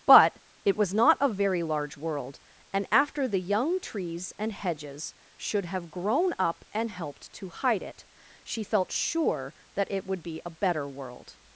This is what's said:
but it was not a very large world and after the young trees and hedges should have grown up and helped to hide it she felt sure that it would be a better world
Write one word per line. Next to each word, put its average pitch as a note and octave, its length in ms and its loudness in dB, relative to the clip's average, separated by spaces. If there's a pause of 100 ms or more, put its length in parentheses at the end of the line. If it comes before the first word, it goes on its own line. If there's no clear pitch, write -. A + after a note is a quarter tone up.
but F#3 340 8 (260)
it G3 100 4
was F#3+ 180 2
not A#3 260 4
a C#4+ 100 2
very F#3+ 340 0
large D3+ 340 -2
world C#3+ 420 -4 (340)
and G3 180 -2
after C4+ 360 2
the G3 120 0
young A3+ 400 0
trees F3+ 580 -6
and A3 140 -4
hedges D3+ 640 -6 (240)
should - 280 -4
have E3+ 260 -6
grown B3+ 460 0
up E3+ 340 -2
and A3+ 200 -4
helped F3 420 -10
to F#3 160 -10
hide A3+ 340 -2
it - 220 -14 (380)
she - 200 -6
felt G3 280 2
sure D#3+ 600 -2 (220)
that G3+ 160 -2
it G3 140 -2
would F#3 180 -4
be D#3+ 220 -6
a F3 40 -6
better D#3+ 380 -2
world C3 500 -10 (180)